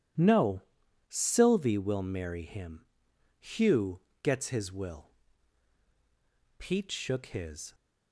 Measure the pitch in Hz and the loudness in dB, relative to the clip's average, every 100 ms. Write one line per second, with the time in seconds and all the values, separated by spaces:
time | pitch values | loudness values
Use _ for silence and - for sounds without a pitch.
0 | _ - 180 220 117 92 _ _ _ _ | _ 4 6 6 4 -2 _ _ _ _
1 | _ - - - 240 226 131 104 95 101 | _ -6 -2 6 6 6 2 0 -2 -2
2 | 95 92 90 87 80 104 87 80 _ _ | -2 -4 -4 -8 -10 -12 -12 -14 _ _
3 | _ _ _ _ - - 220 135 98 92 | _ _ _ _ -14 0 4 4 2 -6
4 | _ _ 147 131 - 120 95 95 92 78 | _ _ -2 -2 -2 -6 -6 -8 -8 -10
5 | - _ _ _ _ _ _ _ _ _ | -18 _ _ _ _ _ _ _ _ _
6 | _ _ _ _ _ _ - 190 202 - | _ _ _ _ _ _ -4 -4 -4 -10
7 | - 131 - 104 82 78 - _ _ _ | -4 -4 -4 -10 -8 -12 -16 _ _ _
8 | _ | _